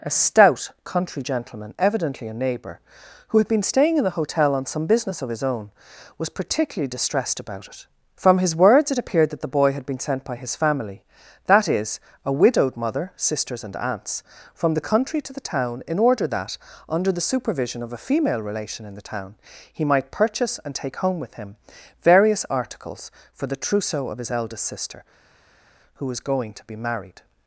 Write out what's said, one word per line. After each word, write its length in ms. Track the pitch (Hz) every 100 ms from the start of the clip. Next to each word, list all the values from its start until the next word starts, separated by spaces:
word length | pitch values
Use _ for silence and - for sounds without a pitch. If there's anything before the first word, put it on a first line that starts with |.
A 60 | 151
stout 600 | - - - 196 123 - _
country 380 | - 180 180 -
gentleman, 560 | 127 127 117 107 107 -
evidently 520 | 196 208 156 131 113
a 40 |
neighbour, 460 | 113 131 123 95 85 _ - - - _
who 80 | 214
had 120 | 214
been 140 | 220
staying 340 | 196 262 311 320
in 80 |
the 120 | 202 165
hotel 380 | 156 - 147
on 100 | 139
some 220 | 135 151 160
business 340 | 233 190 175
of 80 | 120
his 140 | 113
own, 280 | 135 120 104 _ - - - _
was 120 | 160
particularly 580 | - 175 - 311 - 135
distressed 540 | 120 - 143 123 -
about 260 | - 98 -
it. 180 | - - _ _
From 240 | _ 185 185
his 160 | 180
words 380 | 160 185 262 294
it 60 | 277
appeared 320 | - 170 156
that 100 | 139
the 160 | 139 143
boy 160 | 139
had 120 | 139
been 140 | - 131
sent 240 | - 135
by 140 | 135 117
his 180 | 127
family, 480 | - 156 147 107 95 _ _ - _ -
that 200 | 202 208
is, 320 | 113 110 - _ _
a 60 | 139
widowed 460 | 139 208 220 135 120
mother, 340 | 117 117 185 -
sisters, 480 | - 151 - 123
and 100 | 104
aunts, 480 | - 123 107 - - _ - -
from 200 | _ 165
the 120 | 156 -
country 340 | 220 262 311
to 120 | -
the 80 | 262
town 420 | - 151 123 120
in 140 | - 170
order 300 | 240 254 160
that, 280 | 110 95 - - - -
under 220 | 165 185
the 160 | 175 -
supervision 560 | 262 247 147 120 120
of 80 | 117
a 140 | 117
female 360 | - 294 277 120
relation 440 | 104 107 107 -
in 100 | 107
the 140 | 98 -
town, 260 | 104 95 110 - - -
he 100 | -
might 300 | 147 139 -
purchase 480 | - 220 - 240 -
and 120 | - -
take 200 | 135 -
home 220 | 185 180
with 160 | 131
him 220 | - 104 101 - - - _
various 420 | 165 185 214 208 -
articles 640 | 131 117 - - 85 - - _
for 140 | - 131
the 100 | 135
trousseau 540 | - 202 - 147 123
of 80 | 120
his 120 | 120
eldest 340 | 120 113 113
sister, 380 | - 113 - - _ _ _ _ _ _ _ _ _
who 120 | _ 135
was 140 | 120
going 320 | - 135 110
to 140 | 101 -
be 100 | 110
married. 460 | 117 113 92 - _ _